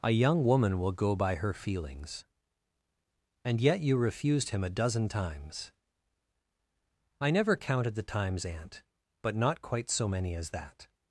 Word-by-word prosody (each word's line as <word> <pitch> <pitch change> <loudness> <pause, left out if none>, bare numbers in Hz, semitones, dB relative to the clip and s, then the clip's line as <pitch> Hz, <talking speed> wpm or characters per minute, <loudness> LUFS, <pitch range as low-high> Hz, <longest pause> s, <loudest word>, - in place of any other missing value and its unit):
A 115 - +3
young 135 +8 +5
woman 120 -7 +4
will 95 +2 0
go 100 +2 0
by 95 -1 +1
her 100 +3 -2
feelings." 80 -5 -7 1.2
"And 115 -2 0
yet 150 +8 +5
you 135 -3 +3
refused 140 +4 +1
him 100 -4 -2
a 90 - -3
dozen 115 +2 0
times." 80 -7 -6 1.5
"I 145 +1 +2
never 210 +3 +4
counted 125 - -1
the 110 - -4
times, 95 -3 -3
aunt; 85 +1 -11 0.4
but 110 -2 -2
not 125 +9 +1
quite 120 -2 -4
so 115 - +2
many 95 -2 -3
as 85 -1 -7
that." - - -11
110 Hz, 155 wpm, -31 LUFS, 95-125 Hz, 1.5 s, young